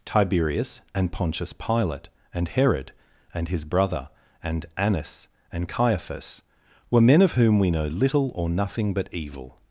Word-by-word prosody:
Tiberius, 90 -7 +1
and 95 -3 -1
Pontius 85 -1 -3
Pilate, 110 -11 -2 0.2
and 85 -1 -2
Herod, 130 - +1 0.4
and 85 -1 -4
his 85 -3 -3
brother, 90 +3 0 0.3
and 80 0 -4
Annas, 100 -4 -1 0.2
and 85 +1 -4
Caiaphas, 115 -3 -2 0.5
were 120 -1 +5
men 135 +9 +8
of 190 -3 +5
whom 115 -4 +5
we 95 -3 +3
know 80 -2 -1
little 135 - +1
or 85 -1 -2
nothing 100 +3 -1
but 95 -1 -4
evil. 70 -6 -9
90 Hz, 150 wpm, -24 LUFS, 85-110 Hz, 0.5 s, men